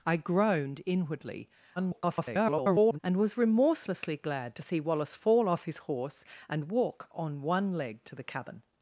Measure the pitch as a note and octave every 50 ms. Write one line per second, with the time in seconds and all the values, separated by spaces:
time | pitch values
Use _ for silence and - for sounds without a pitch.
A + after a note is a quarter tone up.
0 | _ E3 E3 E3 - - F3 F#3 G#3 A3 F#3+ D#3 C#3+ C#3 C#3 D#3 - F#3 F3+ F#3
1 | F3+ C#3+ D#3 C#3 - A2 G#2 G#2+ A2+ _ _ _ _ _ _ F3+ F#3+ F#3 F3 _
2 | - F3 - - - - A#2 G3 A3 A3 C#3+ - - G3+ F#3 G3+ G#3+ A3+ A3+ D3+
3 | - F3+ F3+ F#3+ G#3+ G#3 - A#3+ A#3 A3 A3 A3+ C4 D#4 E4 - - - F3 -
4 | - - D#3 D3 - D#3 C#3+ C3+ B2 A#2+ - - D3+ - F3+ D#3+ D3 D#3+ E3 D3+
5 | D3 - - - - A3 A3+ A#3 A#3 F#3+ F3 E3 - E3 D#3 - - - D3 B2
6 | B2 C#3+ - - - - - - - - D#3 D#3 D3 D3+ G#3 B3 A#3 D#3+ - _
7 | - _ - - E3 D#3 D3 C#3+ C#3 D3+ F3+ F#3+ G3+ G3 F3+ E3 C#3 A#2+ G#2+ A#2+
8 | _ - - B2 B2+ - - C3+ A#2+ - - A2 _ _ _ _